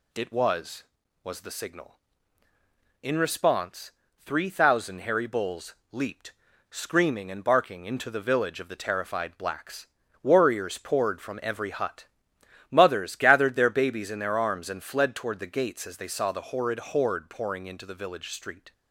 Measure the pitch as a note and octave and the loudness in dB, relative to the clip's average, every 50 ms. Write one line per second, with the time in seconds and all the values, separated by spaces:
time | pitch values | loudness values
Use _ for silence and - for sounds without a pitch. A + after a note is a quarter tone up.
0 | _ _ _ - A#2+ - A#2 A#2+ B2 A2+ F2+ E2+ D2+ - - - - _ _ _ | _ _ _ -8 -8 -4 0 2 2 2 2 0 -2 -10 -16 -16 -18 _ _ _
1 | _ _ _ _ _ F#2 F2 - - F#2+ - - A2+ F2+ E2 F2 C2 - _ _ | _ _ _ _ _ -8 -8 -8 -10 -12 -10 -8 -10 -10 -10 -14 -16 -18 _ _
2 | _ _ _ _ _ _ _ _ _ _ _ _ _ _ _ _ _ _ _ _ | _ _ _ _ _ _ _ _ _ _ _ _ _ _ _ _ _ _ _ _
3 | - C3 D3+ D#3+ E3 D#3 - - - E3+ C3+ G2 F2 F2+ - - - - _ _ | -6 -4 0 0 0 -2 0 4 4 4 4 4 -2 -4 -10 -18 -18 -18 _ _
4 | _ _ _ _ _ - C3+ D#3 F3+ F#3+ - - D#3+ D3 B2+ A#2 G#2 - F#2 F2+ | _ _ _ _ _ -4 -2 -2 -2 -2 2 6 6 6 6 4 2 -6 -10 -8
5 | F#2 A2+ A2 A2 A#2 A#2+ A#2+ A#2 G#2 F#2 F2+ E2 - - - _ _ _ - B2 | -4 -2 -2 -2 -2 0 -2 0 0 0 -4 -6 -10 -14 -18 _ _ _ -4 -4
6 | C#3 A2 E2+ _ _ - _ _ _ _ _ _ _ _ - - - - - E3+ | -4 -4 -4 _ _ -20 _ _ _ _ _ _ _ _ -10 -10 -8 2 2 4
7 | F3 D#3+ B2 G#2 G2 F#2 F#2+ G2+ F#2+ - B2+ B2+ - - G2 F2 F2 F#2+ B2+ B2 | 4 4 0 -2 -6 -8 -10 -2 2 4 4 4 4 -2 -14 -12 -8 -6 -6 -6
8 | - B2+ A2 G#2+ F#2+ A#2+ C3 B2+ G#2+ F2 E2 - F2+ E2+ F#2 - - G#2+ G2 F#2 | -6 -6 -8 -6 0 2 2 2 2 -2 -4 -10 -12 -12 -12 -8 -2 -2 -2 -2
9 | F2+ - - F2+ E2+ E2+ - _ F#2 E2+ D#2 - - - - - - _ _ _ | -2 -4 -6 -6 -6 -6 -10 _ -6 -6 -6 -6 -12 -16 -16 -16 -18 _ _ _
10 | _ _ _ _ - B2 E3 F#3 E3+ C#3+ A#2 G#2 F#2+ F2+ - - _ - C#3+ C3+ | _ _ _ _ 4 6 8 8 8 6 2 0 -4 -8 -10 -12 _ -2 0 2
11 | B2 G#2+ F#2+ F2 - - G2 G#2 - A2+ G#2+ G#2 G#2 G2 - - G#2 - - - | 2 0 -2 -4 -10 -12 -12 -6 -6 -6 -4 -4 -6 -6 -4 -6 -6 -6 -6 -12
12 | - _ _ _ _ _ _ _ _ _ - - _ _ C3 D3+ F3+ F3 C3+ G#2 | -20 _ _ _ _ _ _ _ _ _ -20 -20 _ _ 6 8 8 8 6 0
13 | F#2 E2+ - _ B2+ B2+ C#3 C3+ C#3 C3+ B2 B2+ B2 A#2+ G#2+ C3+ C3+ C3 A#2 A2 | -4 -6 -6 _ 8 8 8 8 6 2 4 4 2 4 4 2 0 0 -2 -6
14 | G2+ F#2+ G#2+ G#2 G#2 G#2 G#2 A2+ A2+ G#2+ G2 F2+ E2 F#2 F#2+ F#2+ - - - C#3 | -8 -6 -6 -4 -2 -2 0 0 0 0 -2 -4 -6 -10 -10 -10 -10 -6 0 0
15 | C#3 C3+ A2+ - - A#2+ G#2+ F#2 G2 F2+ - C3+ C3 G#2+ E2+ - - G2 F2 - | 0 0 0 -6 -6 -6 -6 -6 -8 -6 -4 -4 -4 -4 -6 -10 -14 -14 -12 -12
16 | G2 F2 - - A2 G2 F#2 F#2+ - - - B2+ B2 A#2+ A#2 A2+ - - - D3 | -10 -8 -4 -2 -2 -2 -2 -6 -8 -6 -4 -2 -2 -2 -2 -4 -8 -2 0 2
17 | C3+ A2+ F#2+ E2+ D#2 _ - - A#2 G#2 G2 F#2 F#2 F#2 F#2 F2+ F#2+ F#2+ F#2+ F2+ | 2 2 0 -2 -6 _ -8 -6 -4 -4 -4 -6 -8 -12 -14 -14 -12 -14 -10 -10
18 | G2+ F#2 F2+ E2+ E2 - - - - G#2 E2 F#2+ _ - _ _ _ _ | -8 -8 -8 -10 -10 -12 -12 -12 -12 -14 -14 -14 _ -20 _ _ _ _